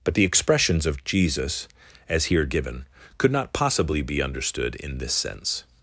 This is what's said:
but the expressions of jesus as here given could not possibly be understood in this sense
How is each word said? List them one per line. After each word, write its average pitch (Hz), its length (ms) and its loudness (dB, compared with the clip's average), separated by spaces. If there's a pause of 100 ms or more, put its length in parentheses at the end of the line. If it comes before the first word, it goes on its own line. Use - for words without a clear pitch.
but - 120 0
the 104 80 6
expressions 92 600 4
of 71 180 -2
jesus 78 640 0 (420)
as 82 160 0
here 80 220 2
given 64 420 -4 (300)
could 131 140 4
not 135 220 -2
possibly 80 480 0
be 69 220 -2
understood 65 540 -4
in 65 220 -10
this 64 140 -4
sense - 520 -6 (180)